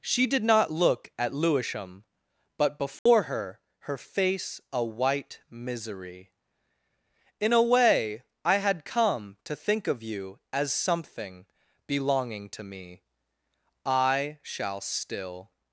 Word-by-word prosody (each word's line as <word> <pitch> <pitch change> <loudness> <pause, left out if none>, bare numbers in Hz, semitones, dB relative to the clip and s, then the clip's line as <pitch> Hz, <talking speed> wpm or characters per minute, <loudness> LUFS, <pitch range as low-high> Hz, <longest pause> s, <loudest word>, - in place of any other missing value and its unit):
She 255 +1 +3
did 265 -2 +1
not 220 -5 +5
look 155 -6 +2
at 120 -1 -1
Lewisham, 125 - -1 0.5
but 145 0 +1
before 205 +11 +4
her, 105 - -6 0.2
her 140 -1 -4
face 190 +3 -1
a 125 -2 +1
white 130 +5 -2
misery. 105 -7 -9 1.1
"In 215 +3 +2
a 235 - +8
way 230 - +4 0.2
I 195 - +5
had 195 -5 0
come 125 - 0
to 150 - -5
think 210 +8 -1
of 120 - -1
you 100 -4 -8
as 140 0 0
something, 110 - -2 0.4
belonging 135 -7 -1
to 110 - -10
me... 95 -2 -14 0.8
I 135 +3 +2
shall 100 0 -5
still." 95 +1 -5
130 Hz, 120 wpm, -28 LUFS, 105-170 Hz, 1.1 s, a